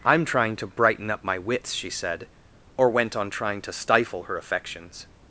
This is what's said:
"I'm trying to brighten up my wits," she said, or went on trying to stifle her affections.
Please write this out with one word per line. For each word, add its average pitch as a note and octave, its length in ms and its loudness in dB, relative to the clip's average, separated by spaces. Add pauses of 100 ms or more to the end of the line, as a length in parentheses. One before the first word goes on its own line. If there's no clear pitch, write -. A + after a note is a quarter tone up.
"I'm D#3 220 6
trying A2+ 320 0
to G#2+ 100 -8
brighten A2 440 2
up G#2+ 120 -4
my F#2+ 140 -2
wits," G#2 360 -4
she - 160 -8
said, E2+ 380 -6 (500)
or C3 120 6
went A#2 260 0
on G2+ 140 -2
trying G2+ 340 -4
to F#2 100 -10
stifle A2+ 500 2
her F#2 140 -6
affections. - 720 -8 (220)